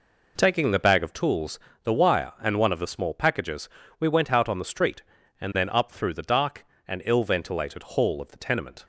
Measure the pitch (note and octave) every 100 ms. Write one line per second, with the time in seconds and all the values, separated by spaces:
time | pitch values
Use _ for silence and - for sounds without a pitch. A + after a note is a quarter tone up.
0 | _ _ _ - F#3+ F3+ C#3 G2 G2 F#2+
1 | E2 - E3 F2+ D#2 - - _ - A#2
2 | F3+ G#2 C#2 - G#2+ G#2 A2 E2+ F2 -
3 | F2 - D#3+ - E2 D2 - - - _
4 | D#3+ D#3+ D#3+ B2 A#2 F#2 - - F3+ -
5 | _ _ _ _ F#2+ F#2+ F#2 A#2 - -
6 | G2+ E2 E2 B2 C#3+ - _ _ - F#2
7 | G#2+ A#2+ G#2+ F2+ - F2 D2 - - -
8 | A2 D2 C#2+ - - A#2+ C2 -